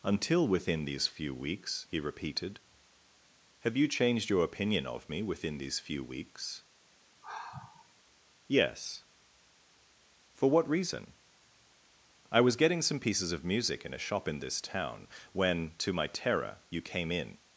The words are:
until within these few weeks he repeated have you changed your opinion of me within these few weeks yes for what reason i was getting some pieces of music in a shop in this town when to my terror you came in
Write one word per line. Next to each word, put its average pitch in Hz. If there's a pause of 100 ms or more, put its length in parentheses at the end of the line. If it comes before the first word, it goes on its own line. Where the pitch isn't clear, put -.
until 131
within 85
these 69
few 71
weeks -
he 82
repeated 76 (1000)
have 117
you 143
changed 120
your 90
opinion 98
of 60
me 80
within 80
these 67
few 69
weeks - (1800)
yes - (1300)
for 135
what 160
reason 165 (1160)
i 117
was 123
getting 160
some 147
pieces 95
of 80
music 98
in 65
a -
shop -
in 76
this 65
town 60 (240)
when 85
to 95
my 78
terror 69
you 82
came 85
in 71 (180)